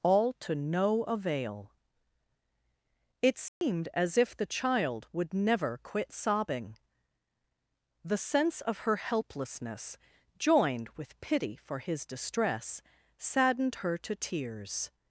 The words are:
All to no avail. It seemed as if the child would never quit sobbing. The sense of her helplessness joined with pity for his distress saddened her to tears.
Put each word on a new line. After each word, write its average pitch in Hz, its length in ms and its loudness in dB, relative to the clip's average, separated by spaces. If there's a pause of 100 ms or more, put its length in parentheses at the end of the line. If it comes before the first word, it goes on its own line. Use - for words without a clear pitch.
All 208 360 6
to - 160 -2
no 185 480 2
avail. 139 680 -2 (1500)
It 254 160 6
seemed 175 560 -2
as 175 240 2
if 240 180 4
the 214 120 -4
child 180 680 0
would 170 180 -2
never 190 480 0
quit - 320 -4
sobbing. 139 640 -2 (1300)
The 196 140 0
sense 311 440 0
of - 180 -4
her 214 160 2
helplessness - 1040 -6 (400)
joined 147 580 4
with - 240 -12
pity 156 340 0
for - 220 -8
his 156 300 -4
distress - 760 -4 (380)
saddened 262 560 2
her 170 240 -2
to - 160 -6
tears. 113 760 -6 (180)